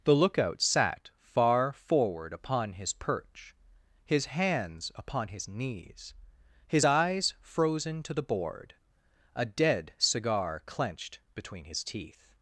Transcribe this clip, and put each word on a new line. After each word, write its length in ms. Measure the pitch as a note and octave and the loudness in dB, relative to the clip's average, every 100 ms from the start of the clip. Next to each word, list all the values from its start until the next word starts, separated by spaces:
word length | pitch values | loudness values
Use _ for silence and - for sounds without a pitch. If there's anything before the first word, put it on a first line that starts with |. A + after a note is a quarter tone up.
The 120 | - | 6
lookout 460 | D3 F#3 - F#2+ - | 6 6 4 0 0
sat 500 | - D3+ G#2+ - - _ | 2 4 2 0 -14 _
far 520 | _ - A#2 A#2+ C3+ | _ 2 4 4 2
forward 600 | - - D#3 A2 E2 D#2+ | -4 2 4 4 0 -8
upon 420 | E2 - C3 G#2+ | -12 -2 -2 -2
his 200 | F#2 F#2+ | -6 -8
perch, 600 | - - - - - - _ - - _ _ _ | -6 -4 -4 -6 -20 -20 _ -20 -20 _ _ _
his 200 | D3 - | 0 0
hands 640 | C#3+ F#3+ D3+ F2+ D#2+ - - | -2 0 0 -4 -8 -12 -12
upon 320 | - C3 G#2 | -6 -6 -6
his 180 | F#2+ - | -8 -10
knees, 680 | G#2 C3 G2+ - - - - - - - _ _ | -6 -6 -8 -14 -18 -20 -20 -20 -20 -20 _ _
his 200 | D#3 | 4
eyes 500 | C#3+ D3 F3 F#3+ - - | 4 4 2 0 -2 -6
frozen 640 | - - D#3+ D#3 D#3+ D#3+ | -8 0 0 0 -4 -8
to 100 | D3+ | -4
the 80 | D3 | -4
board, 520 | C#3 G#2 E2+ - - - _ _ _ _ _ | -2 -2 -2 -6 -16 -20 _ _ _ _ _
a 100 | - A#2+ | -6 -4
dead 480 | G2+ D#3 G#2+ D#2+ _ | 2 2 2 -4 _
cigar 640 | - A#2+ A2+ G#2 F2+ D#2 - | -2 0 0 0 0 -6 -8
clenched 540 | - A#2+ E2+ - - _ | -4 -4 -4 -14 -16 _
between 300 | - - F2 | -14 -12 -14
his 200 | D#2+ D#2 | -10 -10
teeth. 480 | - - D#2 _ _ _ | -8 -8 -10 _ _ _